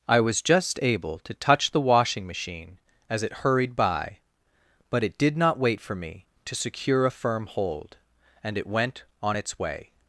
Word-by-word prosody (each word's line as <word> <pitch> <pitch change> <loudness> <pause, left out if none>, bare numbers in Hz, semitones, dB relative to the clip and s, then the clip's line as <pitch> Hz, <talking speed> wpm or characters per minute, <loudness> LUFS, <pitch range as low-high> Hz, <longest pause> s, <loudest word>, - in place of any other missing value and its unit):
I 120 0 +7
was 115 -3 +2
just 175 +3 +4
able 110 - 0
to - - -11
touch 140 +1 +4
the 155 - +2
washing 120 -6 +4
machine 90 +1 -9 0.3
as 110 -1 -2
it - - -4
hurried 130 -2 +1
by, - - 0 0.7
but 120 -2 0
it 105 - -2
did 150 +2 +2
not 165 -4 +3
wait 120 -5 +2
for 105 - -8
me 90 +1 -11 0.2
to - - -6
secure 130 -1 +1
a 130 - +3
firm 115 -4 -3
hold, - - -6 0.5
and 105 -1 -5
it 100 - -4
went 115 +5 -1 0.2
on 105 0 0
its 105 - -5
way. - - -7
115 Hz, 185 wpm, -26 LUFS, 105-130 Hz, 0.7 s, I